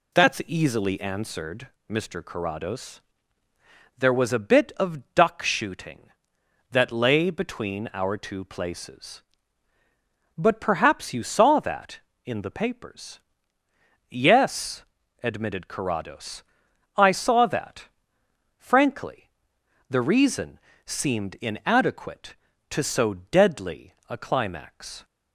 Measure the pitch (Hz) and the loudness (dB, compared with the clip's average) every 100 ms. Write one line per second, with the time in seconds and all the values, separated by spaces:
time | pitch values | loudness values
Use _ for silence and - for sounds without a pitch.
0 | _ 170 180 - - 165 151 113 98 95 | _ 4 4 2 -6 0 0 0 -2 -2
1 | 98 95 110 - 80 101 131 _ _ 107 | -6 -6 -6 -8 -10 -12 -16 _ _ -6
2 | - 87 - 87 85 78 85 120 - - | -6 -12 -10 -6 -6 -6 -8 -8 -12 -20
3 | _ _ _ _ _ _ _ _ _ _ | _ _ _ _ _ _ _ _ _ _
4 | 131 127 123 120 104 262 - - 190 156 | 2 2 0 -2 4 4 4 -4 -4 -4
5 | _ - 170 - - - 104 92 - 73 | _ 4 4 2 -6 -4 -6 -10 -16 -20
6 | _ _ _ _ _ _ _ 127 123 117 | _ _ _ _ _ _ _ 0 2 2
7 | 120 151 180 165 185 - 104 98 113 98 | 4 4 2 -4 -10 -6 -6 -4 -8 -4
8 | 95 104 - 95 95 - 90 85 - - | -4 -4 -8 -10 -10 -8 -8 -8 -14 -18
9 | - - _ _ _ _ _ _ _ _ | -20 -20 _ _ _ _ _ _ _ _
10 | _ _ _ - 190 220 - 170 262 311 | _ _ _ 0 0 2 -2 4 2 2
11 | - 123 107 - 240 190 98 71 - - | -6 -8 -4 4 6 6 0 -8 -10 -20
12 | _ _ - 110 98 - 233 240 - - | _ _ -8 -6 -6 -6 -6 -6 -16 -18
13 | - - _ _ _ _ _ _ _ _ | -20 -20 _ _ _ _ _ _ _ _
14 | _ 127 139 240 262 - - - _ _ | _ 2 6 6 4 -4 -10 -12 _ _
15 | _ _ 120 107 110 92 - - 92 80 | _ _ -6 -4 -6 -6 -8 -6 -4 -4
16 | 76 71 - - _ _ _ _ _ - | -6 -14 -16 -16 _ _ _ _ _ 4
17 | 196 180 - 233 240 98 - - - _ | 4 4 2 4 4 0 -6 -20 -20 _
18 | _ _ _ _ _ _ - 254 285 - | _ _ _ _ _ _ 2 4 4 0
19 | 78 - _ _ _ _ _ _ _ 127 | -14 -14 _ _ _ _ _ _ _ -2
20 | 123 240 277 - 78 71 _ _ - - | 2 2 2 0 -8 -12 _ _ -12 -4
21 | 151 113 98 - 117 104 - 240 170 - | -2 -2 -4 -8 -8 -6 2 2 2 -4
22 | - - - - _ _ _ - 143 - | -16 -16 -20 -20 _ _ _ -4 -2 0
23 | 113 95 92 170 202 139 92 69 62 _ | 0 -2 0 4 4 2 -10 -10 -16 _
24 | _ 120 - 139 107 82 64 _ - - | _ -12 -2 -2 -2 -6 -14 _ -18 -18
25 | _ _ _ | _ _ _